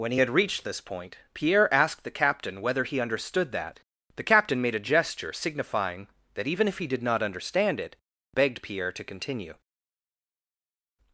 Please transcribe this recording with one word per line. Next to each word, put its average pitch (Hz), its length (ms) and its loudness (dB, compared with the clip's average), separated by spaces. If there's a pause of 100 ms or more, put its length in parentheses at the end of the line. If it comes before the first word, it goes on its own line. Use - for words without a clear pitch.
When 117 100 -2
he 127 100 4
had 123 120 6
reached 175 320 2
this - 160 -6
point, 90 380 -10 (160)
Pierre 196 400 4
asked 143 320 2
the 120 60 -8
captain 107 500 0
whether 127 240 0
he 131 160 -2
understood 120 500 -2
that. 82 300 -6 (340)
The - 80 -8
captain 208 380 4
made 120 160 0
a - 20 0
gesture 135 540 0
signifying 101 720 -4 (280)
that 104 120 -4
even 180 220 2
if 185 100 -4
he 151 80 -4
did 123 160 -2
not 117 180 2
understand 110 600 -2
it 82 160 -10 (360)
begged 131 300 0
Pierre 92 300 -4
to - 100 -12
continue. 98 520 -8 (1600)